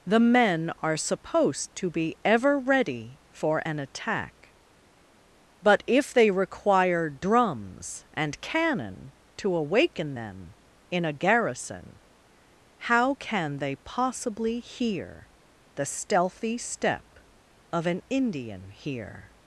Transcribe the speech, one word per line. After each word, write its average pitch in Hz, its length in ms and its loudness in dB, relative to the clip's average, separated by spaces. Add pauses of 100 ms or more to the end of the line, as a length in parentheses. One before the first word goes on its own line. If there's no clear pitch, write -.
The 208 140 4
men 233 520 4 (100)
are 160 160 0
supposed - 760 0
to 180 160 -4
be 160 240 -2 (100)
ever 240 320 4
ready 170 720 -2
for 156 360 0
an 151 160 -4
attack, - 720 -6 (1080)
but 202 260 6
if 262 260 2
they 220 180 6
require 185 800 2
drums 151 1040 -2
and 147 260 -4
cannon 160 720 -2 (280)
to 190 140 0
awaken 165 640 0
them 95 400 -10 (380)
in 175 120 -2
a 156 100 -2
garrison, 135 840 -2 (800)
how 247 380 2
can 151 420 -4
they 139 200 -4
possibly 240 800 -4
hear 131 720 -6 (440)
the 139 120 -4
stealthy 214 760 -2
step - 580 -4 (560)
of 170 140 0
an 175 200 -2
Indian 127 600 -4
here? 113 640 -10 (140)